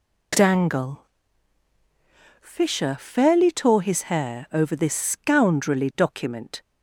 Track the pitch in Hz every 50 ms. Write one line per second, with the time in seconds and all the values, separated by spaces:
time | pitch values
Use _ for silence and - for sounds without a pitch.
0 | _ _ _ _ _ _ - - 202 190 190 185 180 165 151 135 131 131 143 _
1 | _ _ _ _ _ _ _ _ _ _ _ _ _ _ _ _ _ _ _ _
2 | _ _ _ _ _ - _ _ _ - - - 349 311 - - 170 135 139 -
3 | - - - 247 262 311 339 349 349 349 - - - 254 220 214 175 202 180 -
4 | - - 180 156 139 120 117 120 127 _ - 156 156 151 165 139 160 147 - -
5 | - - - _ _ - 294 294 247 190 165 143 - 156 143 131 139 139 _ -
6 | - 160 _ - - 123 120 117 110 - - - _ _ _ _